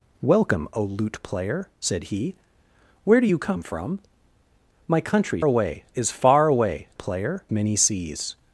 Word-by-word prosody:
'Welcome, - - +3
O 110 - -2
lute 105 +2 -5
player,' 155 - -5
said - - -2
he. - - -5 0.7
'Where 225 +5 +7
do 240 - +3
you 180 -7 +3
come 90 -9 -4
from?' 125 - -7 0.9
'My 165 -1 +2
country, 210 0 0
away, 120 -9 +1
is 120 -4 0
far 145 +4 +6
away 120 -8 +1
player 155 - -5
many 105 -1 -1
seas. 90 -7 +2
120 Hz, 140 wpm, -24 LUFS, 100-165 Hz, 0.9 s, Where